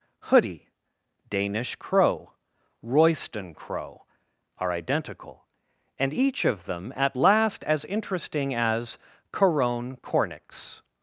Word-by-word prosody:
Hoodie, - - +3 0.6
Danish 100 +4 -1
crow, - - +1 0.5
Royston 120 - +2
crow - - -9 0.5
are 90 -1 -1
identical, 85 -2 -4 0.5
and 135 +2 0
each 270 0 +1
of 90 -7 0
them 90 +8 -6
at 135 -1 +1
last 215 +9 +4
as 155 -1 +1
interesting 175 - -3
as 115 0 -1 0.3
Corone 130 -9 +1
cornix. - - -4
130 Hz, 100 wpm, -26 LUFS, 110-160 Hz, 0.6 s, last